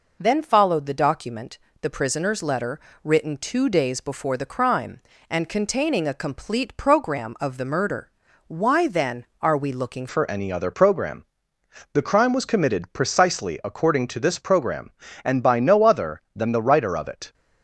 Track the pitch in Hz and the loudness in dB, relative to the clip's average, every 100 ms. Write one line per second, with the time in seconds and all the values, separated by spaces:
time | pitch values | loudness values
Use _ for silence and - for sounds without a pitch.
0 | _ _ 185 294 302 214 196 160 143 139 | _ _ 2 2 4 4 6 2 -2 2
1 | 147 156 123 117 120 - _ _ 151 - | 2 2 -6 -12 -14 -18 _ _ -8 -2
2 | 135 151 185 214 156 127 120 147 - _ | -2 0 -2 -2 -2 -2 -4 -8 -16 _
3 | 151 156 156 143 - 247 269 185 131 127 | 2 2 2 -8 -4 -2 2 2 0 -4
4 | - 135 139 127 139 - 254 190 107 92 | -8 -6 -4 -4 -4 -2 0 0 -4 -14
5 | _ _ _ 165 160 208 208 254 311 233 | _ _ _ -4 -2 -4 -2 -2 0 0
6 | 156 131 151 131 - 226 262 - 277 302 | -2 -4 -8 -8 -4 -4 -4 -4 2 2
7 | 202 135 113 117 139 127 131 160 202 123 | 2 -6 -6 -6 -6 -4 -4 -2 -2 -4
8 | - _ _ _ _ 165 220 311 339 170 | -8 _ _ _ _ -2 0 2 2 0
9 | 131 123 - _ 160 147 139 127 123 127 | -2 -4 -12 _ 0 0 -2 -4 -6 -8
10 | 127 - - 101 98 90 90 - 196 170 | -6 -2 -2 -4 -4 -2 -4 4 4 4
11 | 87 62 _ _ _ _ _ - - 143 | -4 -8 _ _ _ _ _ -20 -4 -4
12 | - 202 247 254 - 214 143 95 - - | 2 2 4 0 0 0 2 0 -6 -4
13 | 135 - 180 - 95 78 104 - 160 143 | 0 4 2 2 -6 -6 -8 0 0 0
14 | 123 - 147 - - 185 113 73 57 _ | -4 -2 -2 -4 0 2 2 -6 -10 _
15 | - - - 131 123 120 131 208 220 151 | -20 -8 -2 2 2 4 4 6 6 4
16 | 82 78 _ 101 120 117 113 151 107 80 | -2 -8 _ -4 0 0 4 2 2 -4
17 | 73 - - _ _ _ | -6 -12 -18 _ _ _